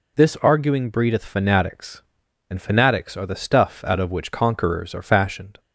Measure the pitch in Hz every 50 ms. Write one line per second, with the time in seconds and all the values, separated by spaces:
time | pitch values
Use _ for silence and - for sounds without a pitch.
0 | _ _ _ - 151 160 - - - 147 151 156 143 147 139 135 127 117 107 117
1 | 117 120 113 107 - - - 98 98 101 101 95 85 85 - - - - - -
2 | _ _ _ _ _ _ _ _ _ _ 92 92 - - 101 113 127 135 117 92
3 | - - - 90 98 92 92 - - - - 131 107 - - - - - 95 90
4 | 92 87 90 82 78 - - - 113 117 113 - - 85 85 85 85 - - -
5 | - - 110 98 98 98 - - 98 101 - - _ _